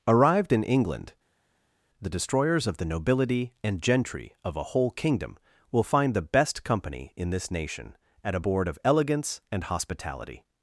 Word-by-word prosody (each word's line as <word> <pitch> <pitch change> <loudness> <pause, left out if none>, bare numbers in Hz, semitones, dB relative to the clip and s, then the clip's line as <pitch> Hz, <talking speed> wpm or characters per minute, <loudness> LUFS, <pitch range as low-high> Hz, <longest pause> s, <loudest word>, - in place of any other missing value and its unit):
Arrived 145 - +6
in 115 -4 +5
England, 125 +1 0 0.9
the - - -6
destroyers 150 +3 +1
of 105 -7 -2
the 90 - -5
nobility 125 +9 0
and 100 -6 -3
gentry 125 +2 0
of - - -5
a - - -6
whole 125 -1 +2
kingdom 140 - -2 0.4
will 115 - +4
find 140 -1 +2
the 100 - +1
best 75 - +2
company 65 +2 -4
in 90 0 -4
this 95 0 -4
nation, 80 -4 -7 0.3
at 95 -2 -2
a - - -2
board 95 0 0
of 80 -3 -7
elegance 150 +1 +2
and - - -4
hospitality. - - -6
120 Hz, 165 wpm, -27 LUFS, 95-135 Hz, 0.9 s, Arrived